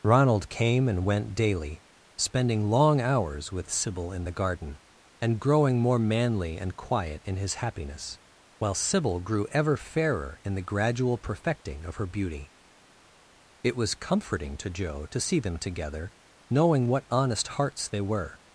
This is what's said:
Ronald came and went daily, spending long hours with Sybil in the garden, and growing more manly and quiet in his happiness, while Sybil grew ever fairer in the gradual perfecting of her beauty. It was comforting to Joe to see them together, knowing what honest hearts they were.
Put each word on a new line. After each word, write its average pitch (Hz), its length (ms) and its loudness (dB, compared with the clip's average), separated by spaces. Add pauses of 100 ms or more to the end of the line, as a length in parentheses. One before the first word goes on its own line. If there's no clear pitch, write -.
Ronald 117 460 6
came 120 400 2
and 92 160 2
went 104 300 0
daily, 90 480 0 (340)
spending 117 460 0
long 139 360 6
hours 101 520 0
with 90 200 -6
Sybil 90 400 -4
in 90 140 -6
the 87 80 -4
garden, 85 460 -4 (420)
and 117 180 0
growing 139 400 4
more 120 200 4
manly 110 580 0
and 95 180 -6
quiet 85 520 -4
in 95 100 -4
his 98 180 -4
happiness, 76 640 -8 (400)
while 101 160 0
Sybil 117 460 0
grew 104 320 0
ever 151 240 2
fairer 101 680 -2
in 98 120 -4
the 95 80 -2
gradual 120 560 0
perfecting 82 680 -6
of 85 120 -8
her 101 100 -4
beauty. 87 440 -4 (1120)
It 123 140 0
was 113 180 0
comforting 76 640 -4
to 98 120 -6
Joe 78 400 -6
to 92 100 -4
see - 180 0
them 90 200 -2
together, 82 540 -6 (360)
knowing 139 400 4
what 131 220 0
honest 127 380 0
hearts - 380 -4
they 104 140 -4
were. 98 400 -4 (140)